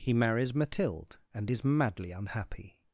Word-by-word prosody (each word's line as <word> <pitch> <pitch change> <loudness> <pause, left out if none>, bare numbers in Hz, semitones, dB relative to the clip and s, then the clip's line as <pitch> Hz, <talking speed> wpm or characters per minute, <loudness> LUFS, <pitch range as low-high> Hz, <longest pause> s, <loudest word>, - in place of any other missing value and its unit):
He 125 -3 +2
marries 120 +2 +3
Mathilde 150 +5 -1
and 110 -1 -4
is 120 -3 0
madly 135 -10 +2
unhappy. 100 +2 -9
120 Hz, 145 wpm, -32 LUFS, 105-140 Hz, -, marries